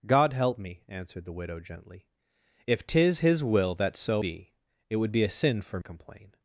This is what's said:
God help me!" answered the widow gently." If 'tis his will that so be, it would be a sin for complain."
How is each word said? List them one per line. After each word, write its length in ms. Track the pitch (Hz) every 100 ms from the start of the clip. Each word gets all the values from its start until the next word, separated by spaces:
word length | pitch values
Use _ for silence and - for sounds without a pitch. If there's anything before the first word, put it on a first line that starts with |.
God 280 | 107 135 151
help 240 | 131 127 123
me!" 260 | 95 87 -
answered 380 | 95 87 92
the 60 | 90
widow 280 | 85 87 85
gently." 480 | 87 87 - 95 _ _ _ _ _ _ -
If 200 | 117 -
'tis 340 | 160 175 170
his 220 | 165 170
will 320 | 131 107 92 87
that 200 | 98 -
so 280 | - 107
be, 340 | 95 85 95 _ _ _ _
it 80 | 110
would 140 | 110
be 120 | 110
a 60 | 104
sin 320 | - 151 110
for 180 | - 92
complain." 560 | - 85 - 107 101 _